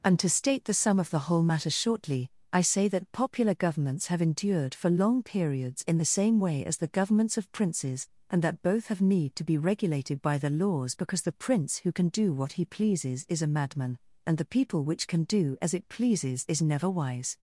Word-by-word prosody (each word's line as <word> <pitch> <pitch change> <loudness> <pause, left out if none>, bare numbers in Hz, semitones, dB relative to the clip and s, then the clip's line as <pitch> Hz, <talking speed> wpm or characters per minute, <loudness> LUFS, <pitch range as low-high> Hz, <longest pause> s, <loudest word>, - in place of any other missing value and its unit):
And 190 -3 +6
to 180 +2 +2
state 270 - +3
the 215 - 0
sum 200 0 +4
of 170 -3 -2
the 155 -2 -2
whole 170 -1 +4
matter 165 -1 +1
shortly, 150 - -1 0.2
I 180 - +4
say 195 +4 +4
that 190 -1 -3
popular 240 -4 +1
governments 155 -3 -1
have 175 -1 -1
endured 160 -3 0
for 180 - -1
long 200 +9 +3
periods 140 - -3
in 165 0 +2
the 160 - +3
same 215 +2 +4
way 160 -8 0
as 160 -3 -2
the 165 - -3
governments 215 +6 +2
of 210 -4 -5
princes, 145 - -2 0.2
and 180 -2 +2
that 165 0 -1
both 215 +6 0
have 210 -3 -3
need 180 -8 +2
to 170 - -5
be 160 -1 +1
regulated 150 -6 -1
by 145 -1 +1
the 145 +1 -2
laws; 150 -6 0
because 185 -1 -3
the 170 -3 -3
prince 230 - 0
who 175 - -1
can 175 +1 +1
do 195 +2 +1
what 135 0 -4
he 175 - -1
pleases 165 -11 -2
is 170 -2 -2
a 155 - +1
madman, 135 -4 -2 0.3
and 165 -1 +1
the 165 +8 -6
people 215 - +1
which 160 +2 -1
can 165 -2 0
do 155 -7 0
as 175 0 -1
it 185 +4 -4
pleases 165 - 0
is 165 0 0
never 155 +3 +1
wise. 130 -8 -3
170 Hz, 220 wpm, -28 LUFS, 145-195 Hz, 0.3 s, And